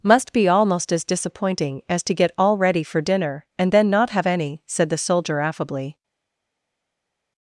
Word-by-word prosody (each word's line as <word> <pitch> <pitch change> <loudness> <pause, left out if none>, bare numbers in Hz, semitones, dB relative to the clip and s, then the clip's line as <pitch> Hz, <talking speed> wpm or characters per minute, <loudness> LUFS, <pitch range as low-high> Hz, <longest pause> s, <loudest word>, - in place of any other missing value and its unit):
"Must 230 +5 +4
be 220 -6 +3
almost 180 -2 +2
as 165 -2 0
disappointing 180 -5 -3
as 175 0 -1
to 195 - -1
get 175 -1 +2
all 200 +3 +3
ready 185 -3 +2
for 160 +1 -3
dinner 150 -4 -2
and 185 0 +1
then 210 0 +5
not 215 +5 +3
have 185 -3 -1
any," 160 -4 -2
said 170 -3 -1
the 165 - -2
soldier 165 -2 -1
affably. 145 -1 -5
180 Hz, 170 wpm, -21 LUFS, 155-195 Hz, -, then